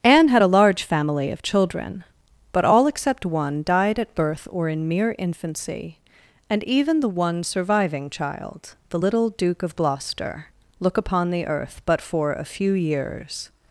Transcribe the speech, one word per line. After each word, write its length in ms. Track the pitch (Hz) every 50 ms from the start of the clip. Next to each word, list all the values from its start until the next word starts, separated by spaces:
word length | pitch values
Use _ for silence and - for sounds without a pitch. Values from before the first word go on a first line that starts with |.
| -
Anne 260 | 240 277 311 330 294
had 120 | 247 233
a 80 | 202
large 380 | 180 185 196 208 208 185 - -
family 460 | - 165 151 147 151 147 143 139 -
of 120 | - -
children, 640 | - - - 202 190 175 - - - - - 185 170 _ _ _ _ _ _ _ _ _
but 120 | - 180 175
all 220 | - 214 233 269
except 380 | 294 - - - 277 254 - -
one 380 | 180 160 160 147 143 147 151
died 360 | 151 - 180 185 196 208 214 233
at 160 | 220 _ _
birth 320 | - 160 151 151 - - -
or 180 | - 180 165 160
in 180 | 156 156 160
mere 280 | 160 165 185 214 226 - -
infancy, 800 | 185 175 165 - - 165 156 - - - - - - 165 160 _ _ _ _ _ _ _ _ _ _ _
and 140 | 214 214
even 380 | - - 254 277 285 302 320 311
the 80 | 277 220
one 340 | 180 175 175 170 170 170
surviving 640 | 170 - - 185 180 190 208 208 196 165 151 139 139 143
child, 680 | - - 156 143 - - - - - - - - - _ _ _
the 80 | -
little 340 | 170 175 196 226 226 226 226
Duke 320 | 214 - 185 175 175 _
of 120 | - 165 -
Gloucester, 720 | - 165 147 139 139 - - - - - - - - 156 - _ _ _ _ _ _
look 180 | 180 185 180 220
upon 320 | 202 - 190 180 175 175
the 160 | 175 175 165
earth 340 | - 156 143 - - - - _
but 160 | - 165 -
for 300 | - - - 160 151 147
a 120 | 143 - -
few 280 | - - - 196 196
years. 760 | 196 190 170 156 151 139 135 - - 113 131 143 - - - - _ _ _ _